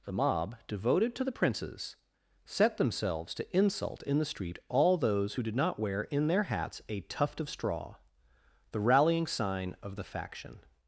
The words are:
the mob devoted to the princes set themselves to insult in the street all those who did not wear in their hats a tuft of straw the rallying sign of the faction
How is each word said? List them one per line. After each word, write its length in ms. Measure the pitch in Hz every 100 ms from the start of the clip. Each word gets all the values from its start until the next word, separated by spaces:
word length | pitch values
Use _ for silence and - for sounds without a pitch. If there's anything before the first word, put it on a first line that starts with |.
the 80 | -
mob 460 | 95 139 90 87 117 -
devoted 480 | 104 110 160 233
to 80 | -
the 80 | 262
princes 640 | - 156 110 80 - - - _ _ _ _
set 320 | - - 202 -
themselves 560 | 139 - 101 80 87
to 220 | - - 180
insult 440 | 202 - 104 -
in 140 | - 143
the 80 |
street 340 | 156 - 87 - _
all 300 | 127 170 180
those 380 | 123 101 101
who 100 | -
did 120 | 110
not 240 | 110 170 -
wear 240 | 104 98
in 220 | 107 147 151
their 180 | 190
hats 360 | 175 98 - - -
a 120 | 101
tuft 400 | - - 143 -
of 80 | 151
straw 480 | - 110 82 92 107 _ _ _ _ _ _ _
the 80 | 110
rallying 480 | 107 135 156 165 165
sign 480 | - 101 95 92 -
of 140 | 104 101
the 60 |
faction 580 | 101 92 85 - - 104 - _